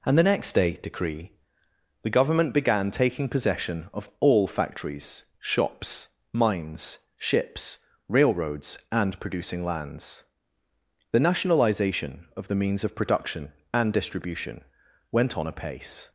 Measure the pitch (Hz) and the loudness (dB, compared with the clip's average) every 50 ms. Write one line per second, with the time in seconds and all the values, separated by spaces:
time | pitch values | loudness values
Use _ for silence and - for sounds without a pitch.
0 | - 135 139 156 175 190 202 - - - - 104 92 87 80 - - - - - | 2 4 4 6 6 4 2 2 0 2 2 4 2 2 0 -4 -10 -10 -6 -4
1 | 92 82 78 78 87 - _ _ _ _ _ _ _ _ _ _ _ _ _ _ | -4 -4 -4 -6 -10 -14 _ _ _ _ _ _ _ _ _ _ _ _ _ _
2 | _ 113 107 127 135 147 160 160 165 143 107 147 131 120 107 101 98 101 - - | _ 2 4 4 4 4 4 2 2 2 2 2 2 4 2 2 2 0 2 2
3 | 127 127 - - 143 127 - 135 - 104 87 - - - 85 82 80 - - 104 | 2 0 2 -2 -4 -2 0 2 2 2 0 0 -4 -4 -6 -6 -8 -8 -10 -10
4 | - - _ _ - 147 127 107 98 90 - - 85 - - - - 76 73 73 | -10 -10 _ _ 4 4 6 6 4 2 0 -2 -2 -2 -6 -8 -8 -8 -6 -4
5 | - - - - - _ _ _ - - - - - - - - - - - - | -4 -4 -4 -6 -8 _ _ _ -4 -2 2 2 0 0 -2 -4 -2 -2 0 -2
6 | - - _ _ _ _ - 117 117 110 101 87 78 78 78 80 - - - - | -4 -6 _ _ _ _ 0 2 2 2 2 -2 -6 -8 -4 -2 -2 -2 -2 -6
7 | _ _ _ _ - - - 110 - - - - - - - - _ _ _ _ | _ _ _ _ -2 0 0 0 0 -2 -4 -2 0 0 -2 -4 _ _ _ _
8 | _ - 101 131 147 131 101 87 82 76 73 73 - - - - - _ 107 117 | _ 0 4 4 4 4 2 0 -2 -4 -4 -4 -4 -6 -6 -6 -8 _ 0 0
9 | 104 95 92 - - 92 90 87 87 - 92 87 87 87 85 78 76 71 71 - | 0 0 -2 -4 -8 -6 -6 -4 -4 -4 -4 -2 -4 -4 -4 -4 -6 -8 -8 -6
10 | - - - - _ _ _ _ _ _ _ _ _ _ _ _ _ _ _ _ | -6 -6 -6 -6 _ _ _ _ _ _ _ _ _ _ _ _ _ _ _ _
11 | _ _ - 120 143 170 185 - - 185 170 151 120 110 104 - 104 98 92 - | _ _ 2 2 4 4 2 2 2 2 4 4 4 4 4 2 0 0 0 -2
12 | - 71 67 73 85 _ _ - 101 - 101 98 98 98 98 101 - 104 - - | -4 -6 -10 -12 -18 _ _ -12 -6 -2 -2 0 0 0 0 0 -2 -2 -2 -4
13 | 107 - 110 - - - - 87 73 73 - _ _ _ - 120 117 107 104 107 | 0 0 0 0 0 -6 -6 -6 -8 -12 -14 _ _ _ -2 0 0 2 0 0
14 | 92 - - 90 - 87 85 - - - 55 - - _ _ _ _ _ _ _ | -2 -2 -6 -6 -6 -6 -6 -6 -8 -8 -10 -14 -18 _ _ _ _ _ _ _
15 | _ _ - 117 123 131 - - 78 80 78 - - 76 67 - - - - - | _ _ 0 0 0 0 -2 -4 -4 -4 -6 -8 -8 -8 -8 -6 -4 -4 -4 -4
16 | - - | -4 -8